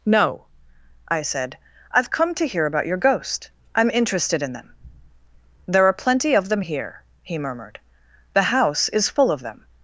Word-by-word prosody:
"No," 215 -1 +2 0.6
I 160 - 0
said. 130 -3 -4 0.3
"I've 250 0 +3
come 330 +2 +1
to 330 -1 -1
hear 175 - -1
about 150 +1 -1
your 180 +2 -1
ghost. 265 +8 0 0.2
I'm 225 +1 +4
interested 190 -9 0
in 135 -3 -4
them." - - -15 0.9
"There 190 +1 +5
are 190 - +6
plenty 255 +8 +1
of 190 -1 +2
them 215 -1 0
here," 155 - -6 0.2
he 165 - -6
murmured; 125 -7 -9 0.5
"the 195 - +5
house 225 - +2
is 215 -1 +2
full 275 -2 +3
of 150 - -2
them. 115 -4 -12
190 Hz, 170 wpm, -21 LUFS, 150-235 Hz, 0.9 s, are